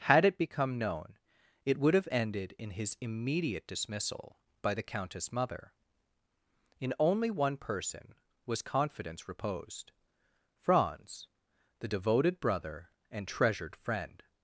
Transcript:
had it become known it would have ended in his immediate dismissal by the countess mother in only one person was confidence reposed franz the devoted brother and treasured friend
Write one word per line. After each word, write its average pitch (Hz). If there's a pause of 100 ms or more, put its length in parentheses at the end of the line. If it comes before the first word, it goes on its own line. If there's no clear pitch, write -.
had 156
it 196
become 135
known 92 (440)
it 135
would 147
have 190
ended 107
in 113
his 104
immediate 120
dismissal - (240)
by 104
the 107
countess 92
mother 123 (1040)
in 131
only 202
one 143
person - (320)
was 117
confidence 107
reposed - (680)
franz - (540)
the 120
devoted 113
brother 82 (220)
and 101
treasured 104
friend 98 (220)